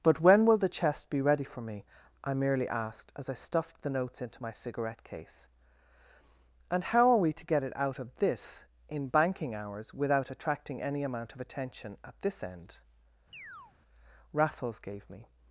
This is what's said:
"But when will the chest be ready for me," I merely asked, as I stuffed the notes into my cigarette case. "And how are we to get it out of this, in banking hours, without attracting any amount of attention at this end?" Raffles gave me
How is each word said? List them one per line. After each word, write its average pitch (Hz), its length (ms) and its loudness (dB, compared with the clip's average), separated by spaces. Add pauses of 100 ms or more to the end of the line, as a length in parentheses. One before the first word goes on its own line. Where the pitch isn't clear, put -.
"But 156 160 6
when 196 280 8
will 220 100 8
the 190 180 0
chest - 360 0
be 139 100 0
ready 143 220 4
for - 180 -10
me," 110 240 -8 (380)
I 139 100 -2
merely 135 340 2
asked, 113 480 -6
as 139 140 -8
I 131 60 -4
stuffed - 480 -4
the 147 60 -2
notes 131 300 -4
into 117 220 -10
my 117 100 -6
cigarette 113 520 -4
case. - 420 -12 (1300)
"And 180 140 0
how 240 260 6
are 233 80 6
we 160 140 4
to - 120 -10
get 147 180 2
it 131 120 -6
out 139 240 -2
of 127 160 -10
this, - 500 -2 (240)
in 143 200 -6
banking 156 440 0
hours, 104 400 -8
without 139 380 2
attracting - 500 -6
any 143 220 -2
amount 123 300 -6
of 127 80 -12
attention 123 600 -8
at - 180 -18
this 196 200 -4
end?" 90 380 -10 (1500)
Raffles 147 460 0
gave 101 320 -12
me 98 180 -18 (220)